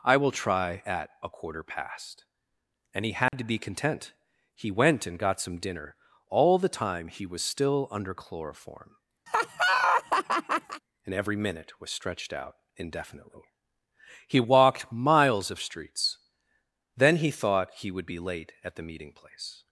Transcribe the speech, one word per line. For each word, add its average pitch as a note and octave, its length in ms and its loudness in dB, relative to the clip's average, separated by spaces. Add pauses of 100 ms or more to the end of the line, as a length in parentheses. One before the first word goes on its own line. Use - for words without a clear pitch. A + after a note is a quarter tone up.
"I B2+ 140 6
will C#3 140 4
try F#2 540 0
at F2+ 260 -4 (100)
a F2 80 -10
quarter D#2+ 340 -10
past." - 640 -12 (680)
And G2+ 120 -4
he A2+ 80 -2
had B2+ 240 0
to B2+ 60 -8
be A2+ 140 -2
content. - 560 -4 (420)
He A2 160 -6
went B2+ 360 4
and F2 120 -10
got F#2+ 200 0
some F2 200 -8
dinner. F2 360 -8 (340)
All D#3+ 280 6
the F#3 200 -2
time F2 300 -4
he F#2+ 180 -10
was F2 180 -8
still C#3 480 -2
under G2+ 220 -6
chloroform, - 840 -12 (2000)
and F#2+ 80 -6
every G2+ 220 -2
minute G2 460 -6
was - 100 -12
stretched - 420 -8
out C#2 220 -10 (200)
indefinitely. E2 720 -12 (840)
He C3+ 120 6
walked C3 540 6
miles C3 580 4
of F#2+ 120 -8
streets. - 560 -6 (800)
Then D3 220 6
he D#3 120 0
thought G2 520 -2
he G2+ 80 -4
would F2+ 180 -6
be F2 120 -8
late F2 360 -8 (100)
at F2+ 120 -10
the E2+ 60 -10
meeting D#2+ 300 -12
place. - 480 -18 (100)